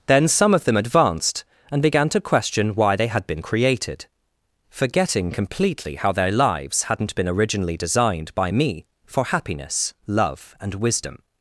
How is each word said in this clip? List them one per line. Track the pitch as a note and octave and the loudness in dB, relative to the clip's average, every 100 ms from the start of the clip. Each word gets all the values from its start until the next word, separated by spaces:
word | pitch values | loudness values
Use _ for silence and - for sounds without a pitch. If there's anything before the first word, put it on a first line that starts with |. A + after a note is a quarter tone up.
| - | 4
Then | C#3 D#3 | 4 4
some | - G#3 | 4 4
of | F#3 | 4
them | - A2 | 4 0
advanced | A#2 E3 C3 D#2+ - - - _ _ | 4 4 4 0 -4 -6 -14 _ _
and | C#3+ | 0
began | D3+ D3 D3+ | 2 2 2
to | G#3 | 0
question | - C3 - - G#2+ | 2 0 2 -2 0
why | G#2 G#2 | 2 2
they | G2 A2+ | 2 0
had | A#2 | -2
been | - D#2+ | -4 -8
created, | - A2+ C3 B2+ - C2+ - _ _ _ _ _ _ | -2 0 2 0 -6 -10 -14 _ _ _ _ _ _
forgetting | - B2+ F3+ F#3 G#2+ F2+ | -4 0 0 0 0 -2
completely | - G2+ - F#3+ D#3 - C#2 | -4 -4 0 -2 -2 -10 -2
how | G2+ | -2
their | F#2+ F#2 | 2 0
lives | G#2+ C3+ D#2+ C#2 - | 2 2 0 -4 -6
hadn't | - - G#2 - | -4 -4 -2 -2
been | F2+ | -2
originally | F2+ G#2+ G2+ F2 E2+ | 0 0 0 -2 -4
designed | E2+ A#2+ A#2 E2+ D#2 - | -2 2 2 0 -6 -4
by | F#2 | 0
me | G#2+ D3+ D#2+ - _ _ | 0 0 -4 -14 _ _
for | - | -4
happiness, | B2+ F3 - D2+ C2+ - - _ - | -2 -4 -4 -10 -6 -6 -6 _ -4
love | G#2 F2+ C#2 - - | 0 0 -2 -18 -12
and | G2+ | -8
wisdom. | G2+ A#2 G#2+ C#2 C2+ _ _ | -2 -2 -2 -6 -14 _ _